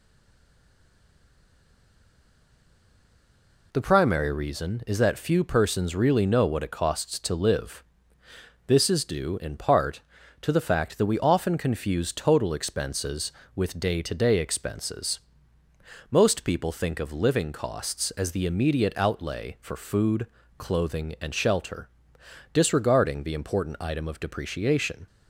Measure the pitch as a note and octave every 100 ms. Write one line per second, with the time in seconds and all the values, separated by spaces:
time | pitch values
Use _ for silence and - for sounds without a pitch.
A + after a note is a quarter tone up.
0 | _ _ _ _ _ _ _ _ _ _
1 | _ _ _ _ _ _ _ _ _ _
2 | _ _ _ _ _ _ _ _ _ _
3 | _ _ _ _ _ _ _ C3+ - G3
4 | D#3 D#2+ D2 D2 D2 C#2+ E2 A#2 A#2 G#2
5 | A2 - - F3 - A#2+ G#2 - F2 F2
6 | B2+ B2+ G2 A#2 F#2 D2+ D2+ - E2 D#2
7 | - - - F2 G#2 G2 - - _ _
8 | _ _ - - - _ - C3+ - F3
9 | - D2 C#2 F#2+ D#2 C#2+ - B2 C#2 -
10 | _ - - _ - D3+ - E2 D#2 -
11 | G#2 A2 D3 F3+ F#3 E3+ C3+ A2+ G2+ F2
12 | E2+ - - D#3 G2 D2 - - C#2 C#2
13 | C#2 D2 - - - - F#2 E2+ F2+ E2+
14 | E2 E2+ A#2+ G2+ D#2 - - A1 - -
15 | - - _ _ _ _ _ _ - -
16 | - D3 A3 - - E2+ E2 - F2 D#2+
17 | D2 D2+ A2+ C3 D#2 D2 - - - -
18 | - - F#2 F#2 F2+ F2 C#3+ C#3+ G2+ -
19 | G2+ - D#2+ B1 A1+ - - - - G2+
20 | G#2+ A2 A2+ _ _ _ - F2 E2+ E2
21 | D#2 - D#2 - A#2 F#2+ - - - _
22 | _ _ - - - - E3+ C#3+ A2+ C3
23 | E2 C#2+ D2 D#2 D2 G2+ D2+ D2+ E2 D#2
24 | D#2 D2+ D#2+ - C#2 - A2+ D3+ - -
25 | F#2 _